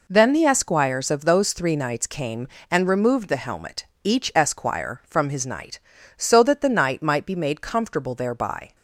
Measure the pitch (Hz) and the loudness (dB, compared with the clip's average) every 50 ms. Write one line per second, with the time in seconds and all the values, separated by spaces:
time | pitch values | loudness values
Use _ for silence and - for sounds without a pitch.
0 | _ _ 185 214 220 247 285 320 330 294 262 - - - 175 151 139 131 131 131 | _ _ 4 6 6 6 4 4 4 4 2 2 0 0 0 0 2 0 0 -4
1 | 131 - 151 143 151 165 170 190 202 - - - 175 170 160 147 135 120 120 117 | -2 -2 -4 0 2 4 4 4 2 0 -4 -4 -2 -2 -2 -2 -2 -4 -4 -6
2 | - - - 143 135 113 113 117 123 135 - - - _ 170 180 185 180 190 202 | -6 -8 -6 -8 -6 -6 -6 -8 -10 -10 -14 -20 -8 _ 0 0 2 2 2 2
3 | 208 240 269 262 202 - 147 123 - 123 104 80 80 - - - - _ _ _ | 2 2 2 0 -2 -4 -6 -6 -4 -8 -8 -8 -10 -12 -14 -14 -16 _ _ _
4 | _ 196 233 262 - - - 165 147 - - - - 123 - 85 73 - 120 - | _ -2 -2 -2 -2 0 2 2 2 2 -2 -4 -4 -4 -4 -4 -6 -8 -10 -12
5 | _ _ - 170 147 139 143 135 127 131 107 80 - - - - _ _ _ - | _ _ -2 -2 -2 0 -4 -6 -6 -6 -8 -10 -12 -16 -18 -20 _ _ _ -20
6 | - - _ _ - - 240 233 233 277 294 _ - 277 240 180 139 131 131 - | -20 -20 _ _ 0 6 6 6 6 6 2 _ 0 0 2 2 2 0 -2 -2
7 | - 156 147 147 - - 190 180 160 139 151 151 - - - 226 - - - 156 | -2 -2 -2 -2 -2 -4 -6 -4 -2 -4 -4 -4 -8 -4 -4 -4 -4 -2 -6 -6
8 | 131 127 123 120 127 123 120 120 113 101 - - - - _ _ | -6 -6 -6 -4 -6 -6 -4 -4 -4 -6 -6 -10 -12 -16 _ _